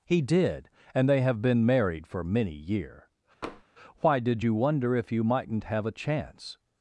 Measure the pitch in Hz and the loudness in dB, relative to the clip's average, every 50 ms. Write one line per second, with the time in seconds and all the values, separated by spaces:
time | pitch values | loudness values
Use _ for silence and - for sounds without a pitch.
0 | _ - 175 175 139 113 156 185 170 117 78 67 - - _ _ _ - _ 131 | _ 0 0 0 2 2 2 2 2 0 -2 -6 -12 -18 _ _ _ -4 _ 2
1 | 131 135 143 135 127 131 123 107 107 131 123 117 113 117 131 131 107 92 82 78 | 4 4 4 4 4 2 0 2 2 2 4 4 4 4 4 4 2 0 -2 -6
2 | 82 _ - 92 82 85 101 120 113 90 76 73 73 85 104 104 80 64 60 - | -10 _ -8 -6 -4 0 0 0 0 -2 -6 -10 -6 -4 -4 -4 -4 -6 -14 -20
3 | - _ _ _ _ _ _ _ - - - - _ _ _ - - - _ _ | -20 _ _ _ _ _ _ _ -14 -14 -14 -16 _ _ _ -20 -20 -20 _ _
4 | - 160 143 131 117 123 120 110 113 117 110 107 123 147 156 143 120 120 127 123 | 2 2 2 2 0 0 -2 0 0 0 2 2 2 0 0 0 0 0 0 -2
5 | 110 - 120 113 113 113 123 131 92 - 117 107 - 90 104 110 101 92 - - | -2 -2 -2 0 2 2 0 0 -2 -4 -6 -6 -4 -4 -4 -4 -4 -4 -8 -6
6 | - 143 151 147 71 - - - - - - _ _ _ _ _ | -6 -4 -4 -4 -6 -8 -14 -18 -18 -18 -18 _ _ _ _ _